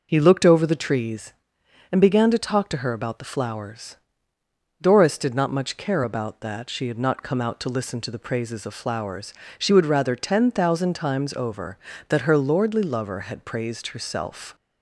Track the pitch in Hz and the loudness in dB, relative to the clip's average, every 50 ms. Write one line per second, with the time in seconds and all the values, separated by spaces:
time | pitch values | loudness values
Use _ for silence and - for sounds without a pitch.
0 | _ _ 170 156 147 175 185 - - 180 165 160 160 151 160 - - - 147 127 | _ _ 0 6 6 6 6 8 8 8 8 8 6 0 -2 -4 0 -2 -2 -2
1 | 117 113 110 107 - - _ _ _ _ _ _ _ _ _ _ _ _ - 190 | -2 -4 -8 -10 -12 -18 _ _ _ _ _ _ _ _ _ _ _ _ 4 4
2 | 196 196 190 214 220 233 233 220 - - 214 208 190 _ - 135 123 127 117 107 | 6 6 6 6 4 4 2 0 -2 0 -2 -2 0 _ -6 -4 -4 -4 -4 -4
3 | 113 113 113 _ - - - 139 127 117 113 107 104 101 113 120 - - - _ | -6 -6 -6 _ -14 -8 -6 -4 -4 -4 -6 -8 -10 -12 -14 -16 -18 -18 -20 _
4 | _ _ _ _ _ _ _ _ _ _ _ _ _ _ _ _ - 180 202 214 | _ _ _ _ _ _ _ _ _ _ _ _ _ _ _ _ 4 6 8 8
5 | 175 147 - - - 143 117 135 139 131 135 139 131 - - - - - 202 160 | 8 6 4 -2 -4 -2 0 0 -2 0 -2 -4 -4 -4 -8 -8 -4 -2 -2 -2
6 | 127 113 104 113 107 110 - _ - 107 104 107 127 - - - 135 120 117 110 | -2 -2 -4 -4 -6 -6 -8 _ -10 -10 -8 -8 -10 -10 -8 -6 -6 -6 -4 -2
7 | 127 131 - - - - 143 127 120 117 - _ - 131 120 131 120 - - 120 | -2 -2 -2 -2 -4 -4 -4 -2 -2 -4 -4 _ -8 -4 -4 -4 -6 -4 -8 -8
8 | - - 110 110 - - 131 123 120 113 117 107 - 104 - - - 127 117 113 | -8 -8 -10 -12 -6 -4 -4 -4 -4 -4 -8 -8 -10 -10 -12 -6 -6 -4 -4 -4
9 | 107 98 92 92 104 - - - - - - _ - - 202 190 165 147 151 139 | -6 -6 -8 -10 -12 -14 -18 -20 -20 -20 -12 _ 2 6 6 6 6 6 2 2
10 | 135 131 123 - - - 196 214 240 247 - - 180 170 170 160 185 180 170 - | 2 0 -2 -4 -2 -2 2 2 2 2 2 2 2 2 2 0 0 -2 -2 -2
11 | 160 143 135 135 143 139 - - 127 117 101 101 90 85 - _ - - - - | -2 -2 -2 -2 -4 -4 -6 -6 -6 -6 -6 -8 -10 -10 -12 _ -18 -20 -20 -20
12 | - _ 156 147 123 156 156 147 135 135 151 185 214 220 214 220 208 165 123 113 | -4 _ -2 0 2 2 2 2 2 2 2 2 0 0 0 -2 -2 0 -2 -4
13 | 107 98 95 98 101 107 113 - _ - - 117 113 117 117 - - - - 117 | -4 -6 -8 -8 -8 -10 -12 -12 _ -8 -6 -6 -6 -6 -8 -8 -12 -12 -12 -10
14 | - - - 101 78 - - - - - - _ _ _ _ _ | -10 -8 -6 -6 -6 -8 -10 -14 -18 -18 -20 _ _ _ _ _